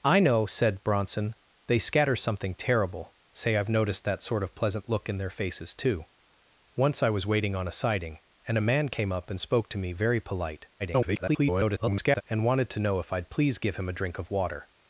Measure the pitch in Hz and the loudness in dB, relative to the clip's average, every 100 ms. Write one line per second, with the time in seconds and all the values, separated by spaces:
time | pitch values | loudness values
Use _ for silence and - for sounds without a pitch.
0 | 139 190 170 117 107 - 113 98 - 101 | 6 6 6 4 2 2 2 2 0 0
1 | 98 - 107 - _ _ - 120 - - | 0 -2 -2 -6 _ _ 0 2 4 4
2 | 143 120 - 104 95 90 - 120 92 87 | 2 2 0 -2 -4 -4 2 2 2 -4
3 | 82 _ _ - 120 107 104 110 104 101 | -12 _ _ -4 0 0 2 2 2 0
4 | - 92 - 110 95 - 110 101 - 110 | 0 -2 -2 -2 -4 -2 -2 -2 -2 -4
5 | - 98 95 - 95 - 85 - 131 92 | -2 -4 -6 -4 -4 -2 -4 -2 0 -2
6 | - _ _ _ _ _ _ - 139 143 | -6 _ _ _ _ _ _ 0 0 2
7 | 120 104 95 107 101 95 90 - 120 104 | 2 0 0 0 0 -2 -2 0 0 -2
8 | 82 80 _ _ - 113 107 139 147 - | -4 -12 _ _ -2 0 2 2 0 -2
9 | 101 92 - 95 - 123 - 101 90 87 | -2 -2 -4 -6 0 0 0 -6 -6 -2
10 | 110 120 - 92 82 78 - _ 92 127 | 0 0 -2 -4 -4 -8 -16 _ -2 0
11 | 113 101 - 151 143 92 107 101 110 101 | 0 -2 -2 2 2 2 0 0 0 0
12 | - 139 - 110 113 131 123 - 104 95 | 2 0 0 0 2 2 0 -2 0 0
13 | - 92 87 - 147 117 107 90 92 85 | -2 -6 -4 0 0 0 -2 -2 -6 -4
14 | 92 87 85 98 90 73 - _ | -4 -6 -4 -2 -2 -6 -14 _